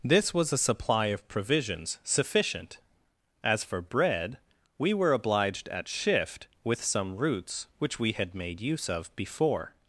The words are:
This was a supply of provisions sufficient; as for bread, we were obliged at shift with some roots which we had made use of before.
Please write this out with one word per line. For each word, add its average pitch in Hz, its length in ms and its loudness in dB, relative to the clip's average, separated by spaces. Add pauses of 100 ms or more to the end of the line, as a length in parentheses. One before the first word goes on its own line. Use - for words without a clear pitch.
This 175 300 4
was 170 180 2
a 135 60 2
supply 110 500 2
of 101 200 -2
provisions 104 760 -2
sufficient; - 760 0 (640)
as 110 200 2
for 90 180 -4
bread, 104 580 0 (400)
we 185 160 2
were 180 180 4
obliged 104 560 2
at - 180 -6
shift - 600 -2 (160)
with 117 180 0
some 95 340 -2
roots 113 520 -4 (100)
which - 220 -4
we 113 120 2
had 92 220 -2
made 87 280 -6
use 151 260 -4
of 85 260 -4
before. 101 600 -2 (160)